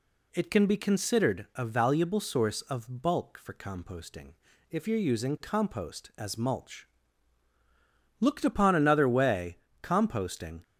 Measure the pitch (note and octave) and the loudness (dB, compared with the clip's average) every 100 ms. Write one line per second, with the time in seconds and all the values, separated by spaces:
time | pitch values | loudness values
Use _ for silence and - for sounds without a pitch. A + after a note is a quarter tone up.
0 | _ _ _ - E3+ G#3+ G3+ G3+ - G3 | _ _ _ -6 0 2 2 0 0 0
1 | - A#3 D#3 F#2+ G2+ - A#2+ A2+ A#2+ D3+ | 2 2 2 0 -8 -8 -4 0 2 2
2 | E3+ G#3 - C3+ A2 - - B2+ A2+ B2 | 0 -2 -2 0 0 -2 -8 -8 -8 -6
3 | E3 E3 - - - - G2+ F#2 E2+ F2+ | -2 -2 -6 -18 -18 -14 -12 -12 -12 -14
4 | - D#2+ C#2 _ _ _ _ D#3+ G#3+ A3+ | -14 -18 -20 _ _ _ _ -8 -4 -2
5 | F3 A2+ C3 D3 - G#3+ G#3 - D#2 - | 0 0 -2 -6 -4 -2 -2 -4 -10 -12
6 | - - G#2+ A2+ B2 A2 - - _ _ | -20 -12 -10 -4 -2 -4 -8 -20 _ _
7 | _ _ _ _ _ _ _ _ _ _ | _ _ _ _ _ _ _ _ _ _
8 | _ _ A#3+ - C#4+ - G3 F3 D3 D3+ | _ _ 0 2 -2 4 4 6 6 6
9 | C3+ B2 C3+ F#2+ F2 - _ _ - F3+ | 4 4 4 2 -4 -12 _ _ -2 0
10 | A3 A2+ F#2 - E2 D#2+ - | 2 -2 -4 -6 -12 -12 -16